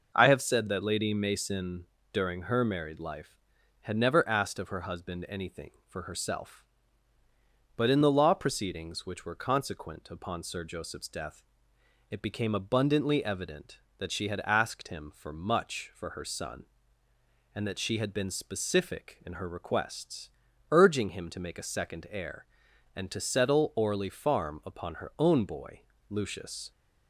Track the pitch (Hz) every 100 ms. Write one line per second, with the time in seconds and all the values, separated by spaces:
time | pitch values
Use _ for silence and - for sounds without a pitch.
0 | _ - 123 135 - 120 107 98 101 107
1 | 107 104 101 101 - 98 92 90 87 _
2 | _ 107 92 90 87 123 117 92 78 80
3 | 80 76 - _ _ _ _ _ - 110
4 | 123 160 - 110 101 - 95 95 87 87
5 | 90 87 87 98 90 - 76 _ _ 95
6 | 87 85 - 85 - - _ _ _ _
7 | _ _ _ _ _ _ _ - 117 139
8 | 147 139 156 190 143 - 98 82 82 82
9 | - 90 - 87 - 135 - 95 - 78
10 | - 90 - 85 80 90 82 85 82 -
11 | - 82 76 - _ _ _ _ _ _
12 | _ 107 107 - 113 104 98 127 143 151
13 | 135 147 107 95 87 73 - - _ _
14 | 92 - 104 101 - 107 110 - - 82
15 | 76 - 78 78 92 113 - - - -
16 | 82 - - - 67 60 - _ _ _
17 | _ _ _ _ _ 104 101 92 - 110
18 | 104 101 95 - - 95 - 180 175 -
19 | - - - 87 92 85 - 113 - -
20 | - - - _ _ _ _ 156 190 139
21 | 98 90 85 - 87 - - - 87 85
22 | - 101 80 - - _ _ _ _ -
23 | 95 101 - 131 127 143 151 - 107 101
24 | 98 - 151 127 78 76 92 - 87 80
25 | - - 160 151 98 73 - - _ _
26 | _ 101 98 - - - - _ _ _